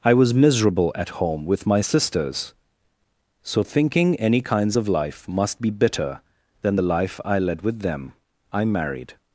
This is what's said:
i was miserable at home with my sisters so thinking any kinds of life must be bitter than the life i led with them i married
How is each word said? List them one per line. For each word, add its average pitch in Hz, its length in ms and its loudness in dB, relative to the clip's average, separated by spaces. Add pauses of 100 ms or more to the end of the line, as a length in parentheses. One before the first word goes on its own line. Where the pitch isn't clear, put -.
i 120 100 6
was 123 200 6
miserable 107 600 4
at 87 140 -6
home 80 360 -4
with 95 200 -2
my 104 160 2
sisters 87 720 -2 (920)
so 107 200 0
thinking 170 520 2
any 113 260 2
kinds 107 360 0
of 104 120 0
life 76 400 -4
must 95 320 -4
be 113 100 0
bitter 101 500 -2 (420)
than 98 140 2
the 95 80 2
life 90 420 -2
i 101 140 0
led 87 240 -2
with 113 180 -4
them 71 320 -6 (400)
i 104 120 -2
married 76 500 -4 (200)